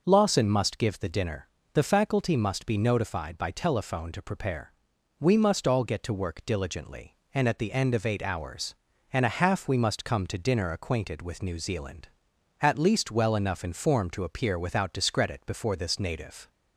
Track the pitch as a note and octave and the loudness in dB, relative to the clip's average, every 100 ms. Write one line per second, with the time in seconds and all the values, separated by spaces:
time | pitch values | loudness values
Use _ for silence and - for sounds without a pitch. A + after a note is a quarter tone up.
0 | - G3 G#3 - G#2 G#2 F#2+ - A2 - | 6 6 6 4 4 4 2 0 -2 0
1 | G2 G2+ E2+ C#2+ - _ _ - - G3+ | -4 -2 -2 -6 -14 _ _ 0 4 2
2 | G#3+ G#3 - C#3+ G#2 - - G#2 A#2 A#2+ | 4 0 2 2 2 -2 -2 0 2 2
3 | A2 F2+ D#2 E2+ E2+ - F3+ A#2 - F2+ | 0 -4 -8 -4 -6 -2 0 0 -2 -6
4 | E2 - - G#2 G#2 D#2+ - _ _ _ | -6 -10 -10 -6 -4 -6 -10 _ _ _
5 | _ _ D3 A3 A3 G3 C#3+ B2+ A#2 G#2 | _ _ 4 4 4 2 2 2 0 -4
6 | - G2 F2+ - - G#2+ F#2 F2 C#2 B1+ | -2 -2 -4 -6 -2 -2 -2 -6 -10 -14
7 | - _ _ C#3 B2 A2 G#2 C3 C3 A#2+ | -16 _ _ 0 0 0 -2 0 0 2
8 | A2+ G2+ G2 F2 B2+ - - - _ _ | 0 -2 -2 -4 -6 -8 -10 -10 _ _
9 | _ C3 A#2+ - F3+ F#3+ - C3 A2+ - | _ 0 0 2 2 2 0 2 2 -2
10 | - A2+ F#2 G2 G#2 A#2+ F2+ D#2+ - B2 | -2 -2 -2 -2 0 0 -2 -6 -2 -2
11 | F#2+ D#2 F2 D#2+ F#2+ E2+ - E2+ C2+ D#2 | -2 -8 -8 -6 -6 -4 -4 -6 -6 -14
12 | - _ _ _ _ _ D3 C#3+ E3+ A3 | -20 _ _ _ _ _ 2 4 4 4
13 | - A2 A2+ G#2+ G2 F2 F#2 - D#3+ C3 | 2 2 2 2 0 -2 -6 -2 2 2
14 | F2+ - E2+ - A#2 F2 F2 A2 G2 - | 0 -4 -6 -2 -2 0 -2 -2 -2 -2
15 | - - A#2 D2 - - A2+ F2 F2 - | -2 0 -2 -4 -8 -4 -4 -2 -2 -2
16 | F#2+ D#2+ - - - _ _ | -2 -4 -8 -16 -20 _ _